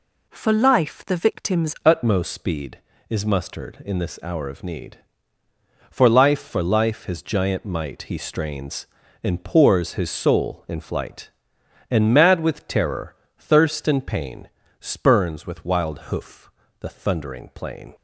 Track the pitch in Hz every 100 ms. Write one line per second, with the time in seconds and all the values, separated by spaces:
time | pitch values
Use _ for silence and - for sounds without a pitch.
0 | _ _ _ - 220 214 262 233 151 -
1 | - 180 - - - 175 160 - 160 165
2 | 117 98 85 - 104 76 67 - _ _
3 | _ 110 104 98 - - 67 - 98 92
4 | 85 - 85 85 69 69 90 76 57 -
5 | _ _ _ _ _ _ _ _ _ -
6 | 123 120 143 143 - 98 87 107 113 110
7 | - 87 - 98 95 95 104 85 78 58
8 | - 82 - - 78 69 69 - - _
9 | _ _ 107 90 - 165 135 92 87 -
10 | 87 - 156 110 58 - - 82 - 78
11 | 64 - - _ _ _ _ _ _ 117
12 | 107 127 170 180 160 - - 117 80 64
13 | - _ _ _ _ 151 160 - - 139
14 | - 90 67 55 - _ _ _ - -
15 | 139 113 87 78 - 85 90 90 80 76
16 | - 85 - - _ _ _ _ 80 -
17 | 104 87 71 64 53 - 78 50 53 -